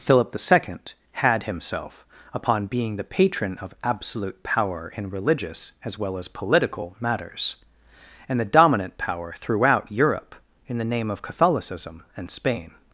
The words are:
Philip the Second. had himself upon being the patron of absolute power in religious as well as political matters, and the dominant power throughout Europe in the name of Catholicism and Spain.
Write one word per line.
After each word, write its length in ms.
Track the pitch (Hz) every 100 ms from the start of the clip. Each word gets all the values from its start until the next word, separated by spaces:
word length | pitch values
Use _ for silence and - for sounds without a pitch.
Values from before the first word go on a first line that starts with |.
Philip 300 | - 131 117
the 80 | -
Second. 560 | - 180 - 85 - - _
had 320 | - 131 113
himself 640 | 107 87 - 85 73 - _ - -
upon 320 | 127 - 107
being 300 | 101 123 113
the 80 | 101
patron 560 | - - 190 - 98 92
of 160 | 92 -
absolute 580 | 120 110 - 117 98 -
power 500 | - - 101 85 82 -
in 140 | 101
religious 640 | 98 107 160 85 - - _
as 160 | 113 101
well 200 | 101 92
as 100 | -
political 680 | - 98 165 127 - 87 98
matters, 560 | 120 110 87 - - - _ _ _ - - - -
and 100 | 123
the 60 | 107
dominant 520 | 156 160 113 92 -
power 360 | - 87 85
throughout 600 | - - 107 131 120 -
Europe 420 | 104 147 104 - - _ _ -
in 120 | 120
the 60 |
name 260 | 113 120 110
of 120 | 101
Catholicism 800 | - - 175 135 - 90 82 82 - -
and 120 | 85
Spain. 460 | - 139 101 82 - _